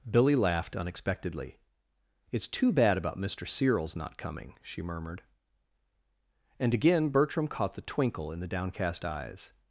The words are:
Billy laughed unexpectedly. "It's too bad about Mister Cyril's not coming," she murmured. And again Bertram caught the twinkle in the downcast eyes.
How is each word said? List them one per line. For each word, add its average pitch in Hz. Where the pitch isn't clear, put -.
Billy 127
laughed 87
unexpectedly. 87
"It's 113
too -
bad 113
about 85
Mister -
Cyril's 98
not 78
coming," -
she -
murmured. 85
And 123
again 156
Bertram 151
caught -
the -
twinkle 110
in 82
the 90
downcast 90
eyes. 71